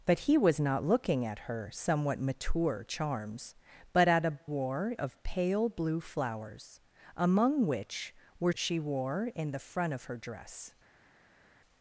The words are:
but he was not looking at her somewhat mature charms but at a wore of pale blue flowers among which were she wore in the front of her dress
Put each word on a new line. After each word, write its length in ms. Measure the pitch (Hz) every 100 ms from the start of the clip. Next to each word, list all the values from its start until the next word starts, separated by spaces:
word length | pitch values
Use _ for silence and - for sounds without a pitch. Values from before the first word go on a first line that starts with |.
but 140 | - 170
he 180 | - 302
was 220 | 196 151
not 240 | 143 135
looking 420 | 139 240 - 135
at 140 | 117 104
her 300 | - 117 107
somewhat 480 | - - 151 147 131
mature 640 | 135 131 - 165 165 107 107
charms 680 | - 151 123 107 107 - - - - -
but 140 | 180 175
at 180 | 165
a 140 | 165 143
wore 500 | - 147 131 135 214
of 260 | 247 135 -
pale 460 | - 185 180 202 226
blue 300 | 190 160 160
flowers 800 | - - 127 110 107 110 - - _ _ - -
among 480 | 175 190 247 294
which 480 | 185 113 104 - - - - _
were 140 | 175
she 260 | 170 - 170
wore 500 | 151 139 131 160 233
in 160 | - 156
the 60 | 135
front 340 | - 180 170
of 120 | 131
her 120 | - 120
dress 580 | 120 - - - - _ _ _ _ _ _ _ _ _ _ _